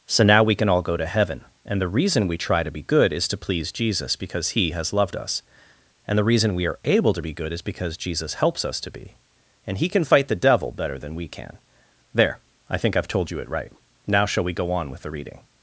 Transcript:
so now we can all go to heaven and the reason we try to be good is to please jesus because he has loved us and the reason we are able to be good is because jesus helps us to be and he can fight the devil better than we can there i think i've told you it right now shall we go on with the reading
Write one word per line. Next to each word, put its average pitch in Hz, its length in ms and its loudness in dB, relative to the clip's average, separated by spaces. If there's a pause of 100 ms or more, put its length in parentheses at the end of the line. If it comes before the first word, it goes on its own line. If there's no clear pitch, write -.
so - 160 4
now 107 200 8
we 110 120 4
can 104 140 0
all 90 120 4
go 85 160 -2
to 80 80 -2
heaven 85 400 -2 (200)
and 98 160 -2
the 92 60 0
reason 117 400 2
we 85 100 -2
try 85 260 0
to 78 80 -4
be 78 100 -10
good 117 320 2
is 82 160 -2
to 101 80 -4
please 85 340 -4
jesus 104 440 -2
because 87 340 -6
he 90 220 0
has 82 220 -4
loved 101 220 0
us - 260 -6 (680)
and 104 100 0
the 104 60 2
reason 107 320 2
we 87 120 0
are - 160 -4
able 156 300 2
to 87 80 -2
be 78 120 -6
good 80 200 -6
is 85 80 -8
because 90 360 -6
jesus 80 380 -6
helps - 300 -2
us 67 160 -6
to - 100 -12
be - 260 -16 (480)
and 101 120 -4
he 156 120 -2
can 180 140 0
fight 139 240 4
the 110 80 0
devil 92 360 4
better 69 260 -4
than 73 180 -8
we 82 120 -6
can - 320 -14 (540)
there 110 260 4 (300)
i - 80 -2
think 104 180 0
i've 87 120 0
told 90 240 -2
you 82 80 -4
it 60 100 -8
right 69 220 -6 (360)
now 101 180 4
shall 101 180 -2
we 90 100 -2
go 87 180 -2
on 85 180 -2
with 65 140 -12
the 76 80 -8
reading 76 320 -10 (220)